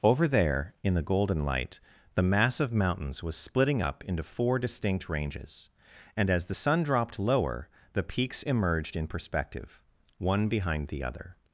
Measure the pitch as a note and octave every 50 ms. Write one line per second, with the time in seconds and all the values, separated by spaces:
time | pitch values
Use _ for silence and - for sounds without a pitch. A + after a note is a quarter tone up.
0 | - G#2+ B2+ C#3 E3+ D3+ C#3 A2 F2 D2+ C2+ C2+ D2 F2 - _ - G2 F#2 E2+
1 | D2+ - F#2+ F#2+ G2+ F#2+ F#2 D#2 D2 C#2+ C2+ C2 B1 - - - _ - - -
2 | _ - _ - F#2 F#2 G2 G2+ A2+ B2+ B2+ - D3+ A#2+ A#2 G#2+ F#2+ F#2 F2 F#2+
3 | D#2+ C#2 C2 - - E2 D#2 - - - _ B2+ C3+ C#3 D3 A#2 E2 C#2+ - _
4 | - - F#2 E2 D#2 - - - A#2+ A#2+ B2+ B2+ A#2+ A#2 - - - G2+ F#2 F#2
5 | - - E2 D2 D2 D2 - - - - - - - - _ _ _ - - -
6 | - - _ A2 G2+ F#2+ F#2 F2 F2+ - B2+ - - D3 D#3 E3+ E3 D3 C#3 B2
7 | A#2 - - - G2 A2+ C3+ C3 F2 C2 A#1+ B1 - _ _ - _ _ - G2+
8 | F2+ - - - B2+ B2+ - - - D3 C3 A#2 G2 F2 E2 D#2+ D#2 - - E2+
9 | D#2+ D2+ - E2 - - - D#2 C#2 - - - - - - - _ _ _ _
10 | _ _ _ _ F#2 F2+ G2 G#2 G#2+ G#2 G#2+ G#2+ F2+ E2+ D#2 D2+ D2 D2 D#2 C#2+
11 | C2 B1 B1+ - - F2+ - _ _ _